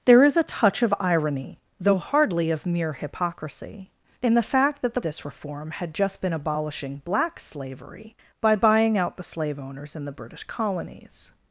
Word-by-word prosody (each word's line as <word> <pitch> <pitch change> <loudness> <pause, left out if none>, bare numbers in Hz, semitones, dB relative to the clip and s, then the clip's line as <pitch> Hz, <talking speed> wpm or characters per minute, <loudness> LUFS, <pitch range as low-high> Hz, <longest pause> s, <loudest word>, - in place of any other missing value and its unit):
There 245 +1 +11
is 290 0 +6
a 335 - +5
touch 205 -7 +2
of 230 -4 +3
irony, 155 -7 0 0.2
though 200 +1 +5
hardly 180 - +2
of 160 -2 -2
mere 170 -3 -1
hypocrisy, 170 +6 -7 0.3
in 235 -2 +4
the 235 - +5
fact 275 +5 +2
that 245 -2 -1
the 250 - -1
This 155 -6 -4
reform 145 +1 -9
had 170 -1 -6
just 195 +3 -1
been 185 -3 -1
abolishing 150 -3 -4
black 215 - 0
slavery 145 - -9 0.3
by 220 -1 +5
buying 220 0 +5
out 180 -2 -1
the 180 - -8
slave 150 -4 -3
owners 140 +2 -10
in 150 -2 -7
the 145 - -6
British 140 - -11
colonies. 205 -6 -5
175 Hz, 175 wpm, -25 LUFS, 150-220 Hz, 0.3 s, There